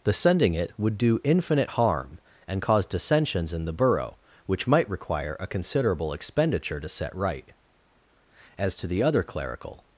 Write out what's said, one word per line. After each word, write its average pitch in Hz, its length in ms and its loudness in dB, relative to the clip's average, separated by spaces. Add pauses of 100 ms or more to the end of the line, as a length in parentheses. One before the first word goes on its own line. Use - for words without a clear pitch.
The 101 100 4
sending 160 420 4
it 82 240 -2
would 107 180 0
do 113 260 4
infinite 151 480 2
harm, 78 500 0 (280)
and 98 140 -2
cause 107 240 2
dissensions 92 680 0
in 82 120 -4
the 82 80 -4
borough, 80 440 0 (280)
which - 220 -2
might 143 220 2
require 78 500 -4
a 92 80 -8
considerable 92 680 -2
expenditure 87 680 -2
to 76 100 -10
set - 240 -6
right. 87 400 -4 (1040)
As 98 200 -2
to - 100 -6
the 90 160 0
other 139 200 2
clerical - 600 -10 (140)